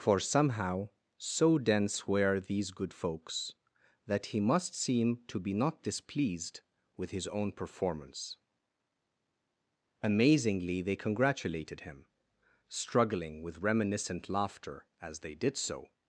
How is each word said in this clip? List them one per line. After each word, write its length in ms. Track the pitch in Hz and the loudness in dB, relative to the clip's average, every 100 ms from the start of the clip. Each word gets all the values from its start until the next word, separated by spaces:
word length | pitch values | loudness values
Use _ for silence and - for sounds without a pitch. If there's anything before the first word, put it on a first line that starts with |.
For 180 | - 98 | 4 4
somehow, 680 | - 143 147 110 92 92 104 _ _ _ | 4 2 2 2 -2 -2 -4 _ _ _
so 400 | - - 160 160 | -8 4 4 6
dense 480 | 110 107 101 - - | 4 4 4 -2 0
were 320 | 98 98 98 | 4 4 2
these 320 | 92 101 92 | 0 -2 -2
good 200 | 92 92 | -4 -6
folks, 600 | - 87 80 - - - - _ _ _ _ - | -4 -4 -4 -8 -8 -10 -14 _ _ _ _ -2
that 180 | 101 | -2
he 140 | - 113 | 0 0
must 360 | 104 170 - | 4 2 0
seem 440 | - - 120 117 117 - | -6 0 2 2 0 -4
to 100 | 107 | -6
be 140 | 95 | -2
not 300 | 98 143 - | 0 0 -2
displeased 800 | 110 - - 143 135 85 80 - _ _ _ - | -8 -8 -8 -2 -2 -2 -8 -14 _ _ _ -10
with 140 | 90 | -6
his 180 | 98 87 | -4 -4
own 240 | 104 104 | -2 -4
performance. 840 | - 87 - 92 78 69 - - - _ _ _ _ _ _ _ _ _ _ _ _ _ _ _ _ | -4 -10 -2 -2 -2 -10 -12 -12 -14 _ _ _ _ _ _ _ _ _ _ _ _ _ _ _ _
Amazingly 760 | 110 104 131 156 117 95 87 92 | 2 6 6 6 4 0 -2 -2
they 160 | 92 98 | -2 -2
congratulated 880 | 110 107 135 135 92 82 76 82 | -2 2 2 2 -4 -4 -8 -12
him, 240 | 87 69 - _ _ _ _ _ _ | -14 -16 -20 _ _ _ _ _ _
struggling 760 | - - 123 113 101 80 78 | -10 2 4 4 0 -4 -8
with 160 | 82 82 | -10 -2
reminiscent 720 | 101 113 101 104 - 87 - | 2 2 2 -2 -4 -6 -2
laughter 560 | 95 101 - - 71 _ _ | -2 -2 -4 -14 -14 _ _
as 180 | 82 78 | -12 -10
they 140 | 80 | -12
did 240 | 78 135 - | -2 -2 -2
so. 320 | - 69 69 _ | -6 -8 -12 _